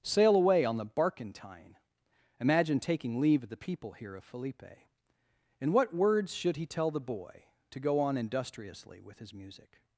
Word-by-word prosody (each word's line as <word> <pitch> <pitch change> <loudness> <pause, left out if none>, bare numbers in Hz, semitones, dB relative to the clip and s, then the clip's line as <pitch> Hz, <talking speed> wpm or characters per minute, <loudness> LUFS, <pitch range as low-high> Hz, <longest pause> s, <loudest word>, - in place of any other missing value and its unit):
Sail 210 0 +6
away 190 -1 +5
on 115 0 -1
the 110 - -6
barkentine! 105 - -5 0.6
Imagine 150 +2 +3
taking 130 -8 -3
leave 150 -1 +4
of 120 - -14
the 115 - -11
people 180 +6 -9
here 100 -4 -14
of 95 - -16
Felipe! 130 +1 -11 1.0
In 145 +4 -1
what 255 -4 +3
words 205 +2 +2
should 175 -2 -1
he 165 +3 -6
tell 160 +1 -2
the 150 -1 -5
boy 125 -4 -11 0.2
to 135 - -12
go 145 0 +1
on 140 -1 0
industriously 115 -4 -8
with 105 +1 -21
his 110 -3 -17
music? 95 -1 -20
135 Hz, 175 wpm, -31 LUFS, 115-165 Hz, 1.0 s, Sail